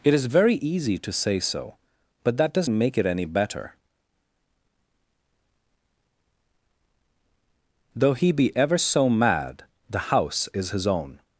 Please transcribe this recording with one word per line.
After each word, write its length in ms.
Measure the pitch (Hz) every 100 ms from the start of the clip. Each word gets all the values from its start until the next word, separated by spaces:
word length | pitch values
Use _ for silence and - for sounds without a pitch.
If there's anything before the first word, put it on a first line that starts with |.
"It 100 | 147
is 120 | 143
very 300 | 127 151 220
easy 420 | - 147 180 135 90
to 140 | -
say 280 | 92 107 98
so, 360 | - 73 62 _ _ _ _ _
but 140 | 120 123
that 160 | 156
does 160 | 190 170
make 280 | 110 120 -
it 80 | 92
any 200 | 90 85
better. 500 | 98 104 65 53 _ _ _ _ _ _ _ _ _ _ _ _ _ _ _ _ _ _ _ _ _ _ _ _ _ _ _ _ _ _ _ _ _ _ _ _ _ _ _ _ _ _ 117
Though 180 | 135
he 180 | 127 180
be 240 | 147 131 123
ever 220 | 143 170
so 300 | - 151 131
mad 560 | 113 117 80 65 - - _ _
the 200 | - -
house 400 | 131 76 - -
is 180 | 98 92
his 140 | 101 95
own. 340 | 92 69 64 _